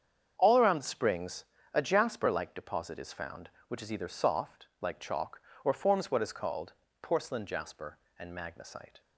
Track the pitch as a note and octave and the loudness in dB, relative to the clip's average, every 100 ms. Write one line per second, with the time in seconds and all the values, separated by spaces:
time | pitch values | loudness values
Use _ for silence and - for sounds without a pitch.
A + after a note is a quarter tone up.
0 | _ _ _ - G3 B3 A3 D#3+ C3+ - | _ _ _ 4 6 8 6 4 -2 0
1 | A#2 F2 F2+ - - _ _ D3 C#3 F#3+ | 2 2 -4 -10 -16 _ _ -2 4 4
2 | A#3 - B2+ F2 F2+ - - F2 F2 D#2+ | 4 2 0 2 -2 -10 -6 -6 -4 -10
3 | - - C#2+ - E2 _ _ A#2+ G#2+ G#2 | -12 -10 -10 -10 -16 _ _ -10 -6 -6
4 | F2+ - - E2 D3 _ - _ F#2 E2 | -6 0 2 2 -4 _ -20 _ -8 -6
5 | - - E2 - _ - C#3 C3+ G3 G3 | -6 -4 -6 -12 _ -4 -2 0 2 2
6 | - A#2+ G#2+ - F#2 - F2 _ _ _ | 2 -2 -2 -4 -6 -6 -10 _ _ _
7 | - D#3+ - B2 G2 E2+ D#2+ - D2+ - | -2 -2 -2 -8 -4 -6 -8 -12 -14 -14
8 | _ _ F2 F2 E2+ - - - - - | _ _ -12 -10 -10 -12 -16 -16 -16 -20
9 | _ | _